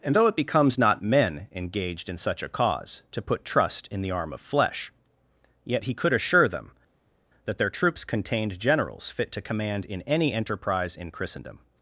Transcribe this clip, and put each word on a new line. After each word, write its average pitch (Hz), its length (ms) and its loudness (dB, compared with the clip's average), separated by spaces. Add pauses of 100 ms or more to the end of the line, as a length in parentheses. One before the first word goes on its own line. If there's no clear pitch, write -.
And 147 120 0
though 226 120 6
it 214 80 2
becomes 147 420 4
not 107 260 4
men 101 480 2
engaged 90 580 -4
in 87 80 -6
such 90 240 -4
a 71 80 -6
cause 82 600 -2
"to - 100 -6
put - 240 -4
trust - 440 0
in 98 120 -4
the 95 100 -2
arm 82 220 -4
of 62 80 -12
flesh," - 500 0 (720)
yet 117 200 -2
he 131 100 -2
could 165 200 2
assure 156 340 4
them, 73 240 -6 (760)
that 107 120 -4
their 101 120 2
troops - 340 0
contained 107 560 -2
generals 113 500 0
fit - 220 -4
to 101 100 -6
command 104 440 -4
in 92 160 -8
any 151 320 2
enterprise 98 600 -2
in 87 160 -10
Christendom. 65 480 -8 (220)